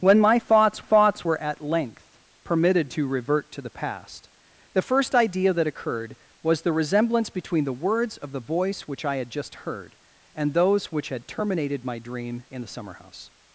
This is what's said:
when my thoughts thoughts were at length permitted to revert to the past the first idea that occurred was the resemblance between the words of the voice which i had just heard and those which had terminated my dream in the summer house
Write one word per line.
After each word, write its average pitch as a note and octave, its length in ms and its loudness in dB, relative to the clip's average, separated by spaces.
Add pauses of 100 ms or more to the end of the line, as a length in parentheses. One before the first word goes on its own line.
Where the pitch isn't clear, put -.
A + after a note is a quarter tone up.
when G3 180 8
my G#3+ 200 6
thoughts G#3+ 440 4
thoughts G#3 460 4
were D#3+ 160 0
at D3+ 220 -6
length D3 580 -4 (260)
permitted E3+ 480 2
to D3 140 -2
revert C3+ 460 -2
to - 80 -10
the B2+ 80 -12
past - 600 -10 (420)
the F#3 80 2
first C4 340 0
idea F#3+ 380 2
that E3 140 0
occurred A#2 500 -8 (260)
was D#3 200 0
the E3+ 100 0
resemblance G#3 560 0
between E3 360 -2
the C3 100 -2
words A3 420 -4
of C#3 160 -12
the C3+ 80 -6
voice F3 480 -4
which C#3+ 160 -8
i C#3 120 -2
had B2 120 -6
just C#3+ 260 -10 (120)
heard G#2 300 -10 (380)
and D3 200 -2
those G3 360 2
which D3+ 200 -4
had B2 180 -8
terminated D3 560 -4
my A#2+ 140 -6
dream A#2+ 500 -8
in B2+ 140 -12
the G#2+ 40 -10
summer F#2 280 -14
house - 340 -20 (260)